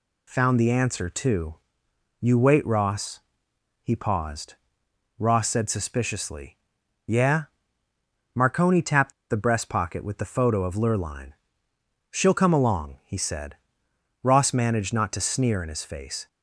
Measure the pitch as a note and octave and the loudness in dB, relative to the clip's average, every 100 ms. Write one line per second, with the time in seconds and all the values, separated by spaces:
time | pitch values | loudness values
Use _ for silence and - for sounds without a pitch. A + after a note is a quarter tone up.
0 | _ _ _ - B2+ B2 A#2 B2 B2+ - | _ _ _ 0 2 4 4 2 0 -2
1 | F2 - C3+ G2 D#2+ D#2+ _ _ _ _ | -6 -2 0 0 -2 -10 _ _ _ _
2 | _ _ A#2+ A#2+ C3 D3+ - G#2+ G2+ G2+ | _ _ 2 4 6 4 2 0 0 -2
3 | - - _ _ _ _ _ _ - A2+ | -8 -14 _ _ _ _ _ _ -4 -4
4 | A2+ F#2 D#2 D2 - - _ _ _ _ | 0 -2 -4 -12 -16 -20 _ _ _ _
5 | _ _ A2 A#2 G#2+ A#2+ A2 G#2 - B2 | _ _ 0 2 0 -2 -2 -6 -4 -4
6 | A2+ G#2 - D2 C2+ _ _ _ _ _ | -4 -6 -10 -12 -14 _ _ _ _ _
7 | - A2+ C3 D#3 D3 _ _ _ _ _ | -4 0 2 0 -4 _ _ _ _ _
8 | _ _ _ B2 B2+ - F3+ F3+ - D3 | _ _ _ 0 0 2 4 4 4 0
9 | C3+ _ _ A2 A#2 A#2 - G#2 E2+ F2 | 0 _ _ -2 0 0 -2 -4 -4 -6
10 | G2+ G2+ G#2 - B2 G#2 F2+ F#2+ A2+ A2 | -8 -8 -6 0 0 2 -2 -2 0 -2
11 | D#2+ C#2+ C2+ _ _ _ _ _ _ _ | -4 -10 -16 _ _ _ _ _ _ _
12 | _ - F#3+ - F#3+ D#3 B2 F#2 D2 C2+ | _ 0 2 4 4 4 4 0 -4 -14
13 | _ G2 - D#2+ D2 - _ _ _ _ | _ -8 -6 -6 -10 -16 _ _ _ _
14 | _ _ B2 C3+ C3+ B2+ A#2 A2+ G2 A2+ | _ _ 4 4 4 0 0 0 -2 -2
15 | G#2+ G#2 - - B2 G2+ D#2+ D2+ - D2+ | -2 -4 -6 -2 0 0 -4 -10 -10 -12
16 | C#2 - - _ | -10 -14 -14 _